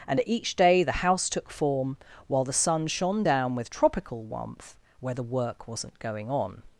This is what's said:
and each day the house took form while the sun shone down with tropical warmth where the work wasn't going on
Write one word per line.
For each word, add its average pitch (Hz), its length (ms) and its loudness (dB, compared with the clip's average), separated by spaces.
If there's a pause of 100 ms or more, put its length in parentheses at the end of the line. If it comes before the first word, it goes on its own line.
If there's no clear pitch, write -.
and 135 180 2
each 226 300 -2
day 180 280 8
the 139 80 0
house 185 380 0
took - 220 -4
form 135 460 -2 (300)
while 131 180 2
the 127 80 -4
sun 160 340 0
shone 196 380 0
down 131 340 2
with 120 140 -6
tropical 147 540 0
warmth 117 520 -10 (240)
where 127 140 -4
the 127 80 -6
work 120 460 -4
wasn't - 300 -12
going 107 320 -8
on 104 320 -4 (180)